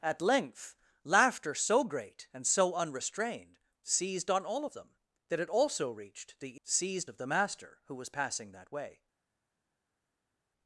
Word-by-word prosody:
At 155 0 -2
length 265 +9 +1 0.3
laughter - - +5
so - - +4
great 480 - -8
and 130 -1 -13
so 185 +3 +5
unrestrained 170 - -4 0.3
seized 180 0 0
on 190 0 +2
all 285 +1 -3
of 285 - -6
them, - - -18 0.3
that 170 0 -1
it 175 - -3
also 280 - +1
reached 105 +4 -15
the 135 -3 -13
seized 185 -1 0
of - - -16
the 125 - -8
master, 200 +6 -1
who 140 - -12
was 125 -1 -10
passing 140 -7 -4
that 95 -1 -21
way. - - -10
170 Hz, 150 wpm, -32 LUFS, 130-195 Hz, 0.3 s, laughter